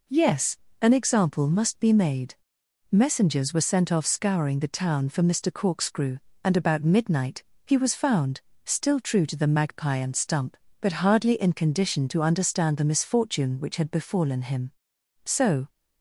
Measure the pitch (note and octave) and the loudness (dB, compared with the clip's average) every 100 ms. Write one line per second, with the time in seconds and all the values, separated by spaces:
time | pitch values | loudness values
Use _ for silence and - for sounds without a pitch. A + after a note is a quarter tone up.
0 | _ C#4 D#4 C#3+ - - - _ A3+ C4 | _ 2 2 2 -4 -8 -18 _ 4 4
1 | - A3+ E3+ - C#3+ F3+ A3+ - A3+ A3 | 2 2 2 0 0 2 -2 0 4 4
2 | E3 C3 B2+ - _ _ _ _ _ G3 | 2 -2 -8 -14 _ _ _ _ _ 2
3 | C#4+ - F3+ C#3+ C#3 E3 - F#3 F3 E3 | 4 2 2 2 -2 -2 0 0 2 0
4 | - - G3+ F#3+ C#3+ C#3 D3+ - F3+ C#3+ | -2 -2 -2 0 0 -2 -4 -4 -2 0
5 | C#3 - F3 E3+ F#3 - G3 - - - | -2 0 0 0 -4 -2 -2 -2 -6 -4
6 | C#3 C3 - - F#3+ F3+ D#3+ D#3 D3+ G3+ | -4 -6 -14 -6 0 0 2 0 2 2
7 | A3+ D3 B2+ - _ _ - C4+ C4 - | 2 -2 -2 -8 _ _ -2 0 0 -2
8 | D4 G3+ C3+ C3+ _ - - - C#4+ C#4+ | 0 2 0 -4 _ -20 -8 -4 0 -2
9 | - G#3+ D3+ D3 D3+ D3+ D3+ - D3 C3+ | 0 0 0 0 0 2 0 -4 -4 -2
10 | C3 B2+ - D3+ B2+ _ - _ G3+ D#3+ | -4 -6 -2 -4 -4 _ -20 _ -4 0
11 | F#3 A3 A#3 A#3+ F3+ - D#3 D3 F#3+ - | 2 2 2 0 0 0 0 0 -2 -2
12 | C3 E3+ D#3 E3 F3+ - D#3+ D3 D3+ D3+ | -2 0 0 0 0 0 0 0 0 -2
13 | - A#3+ A3 - C3 C3 C#3+ - D#3 E3 | 0 -2 0 -2 -2 -2 -6 -4 -2 -4
14 | - G3 D3 B2+ B2+ C3 B2+ _ _ _ | -2 -2 0 -2 -4 -6 -6 _ _ _
15 | _ _ - - B3 C#3 C3+ _ _ _ | _ _ -8 0 0 0 -4 _ _ _